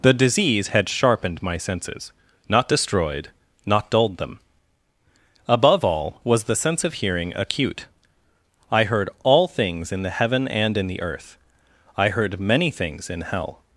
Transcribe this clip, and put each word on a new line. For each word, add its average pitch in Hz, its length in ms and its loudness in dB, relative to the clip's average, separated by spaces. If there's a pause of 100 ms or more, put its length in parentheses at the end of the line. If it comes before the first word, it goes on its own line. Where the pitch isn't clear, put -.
The 131 120 6
disease 127 560 2
had 104 200 2
sharpened 104 540 0
my 87 140 -4
senses, - 560 -8 (360)
not 117 200 4
destroyed, 80 600 -2 (380)
not 104 240 2
dulled 110 260 2
them. 67 240 -10 (1040)
Above 135 380 4
all 80 400 -2
was 113 200 2
the 110 120 -2
sense 165 280 -2
of 170 100 -6
hearing 87 420 -4
acute. - 500 -4 (840)
I 113 140 4
heard 101 260 -2 (140)
all 151 220 6
things 85 460 -4
in 95 100 -4
the 92 80 -4
heaven 127 380 -2
and 107 320 -2
in 95 100 0
the 92 140 -6
earth. 82 360 -10 (580)
I 101 140 2
heard 101 300 -2
many 123 300 0
things 82 400 -8
in 85 120 -6
hell. 78 420 -8 (120)